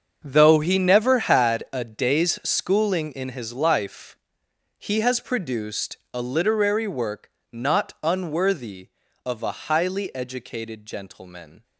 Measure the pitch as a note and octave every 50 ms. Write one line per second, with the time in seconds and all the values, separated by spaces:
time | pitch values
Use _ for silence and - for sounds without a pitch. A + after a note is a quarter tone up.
0 | _ _ _ _ - C#3+ B2+ D3+ D3+ D#3 D#3+ D#3 D3+ E3+ F#3+ F#3+ F#3 F3+ F#3+ A3
1 | G#3 B3+ C4 A#3+ - - D#3 C3 B2 A#2 A#2 A2+ - _ - C3 A#2+ A2+ G#2+ -
2 | B2+ B2 C#3+ D3+ E3+ E3+ - - - - - - - - F#3+ G#3 G#3+ G#3 F#3+ E3+
3 | D#3 D#3 - C3+ C3 C3 A#2 C3 A#2 A2 A#2+ B2+ D3 E3 D#3 A#2 G2+ G2 - -
4 | - - - _ _ _ _ _ _ _ _ _ _ _ _ _ - - G3+ A3
5 | G#3+ A#3+ B3 - - - B3+ A#3 E3+ B2+ B2 A2+ G#2+ G#2+ G2+ - - - - _
6 | _ _ - B2 B2 B2 C3 D#3 F3 G#3 A3 G#3+ G#3 G3+ G#3 A3 A3+ G#3 D#3+ B2+
7 | A#2 G#2+ G#2+ - _ _ _ _ _ _ - A#2 B2 C#3 D#3+ G3 G3+ - - _
8 | - D#3+ F#3 F#3+ F#3 D#3+ D3 E3 F#3 G3 G3 C#3+ B2 G#2+ F#2+ F#2 F#2 _ _ _
9 | _ _ _ _ _ B2+ B2 A2 A2+ G#2 G2 - - - D#3 D#3+ F3+ F#3 F#3 G3
10 | G#3 - - C3 B2+ B2 B2+ B2+ _ - - A#2 A2+ A2 A2+ G#2+ G#2 - - G2+
11 | G2 F#2 - - F#2+ F2+ F2+ F2 E2 D2+ D#2+ G2+ _ _ _